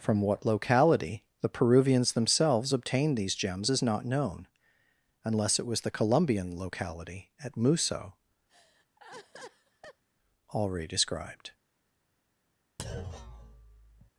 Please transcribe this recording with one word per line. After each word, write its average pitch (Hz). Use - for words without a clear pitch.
From 107
what 101
locality 113
the -
Peruvians 127
themselves 131
obtained 135
these 95
gems 98
is 131
not 120
known, 120
unless 107
it -
was 117
the 110
Colombian 107
locality 87
at 123
Muso, 123
already 92
described. -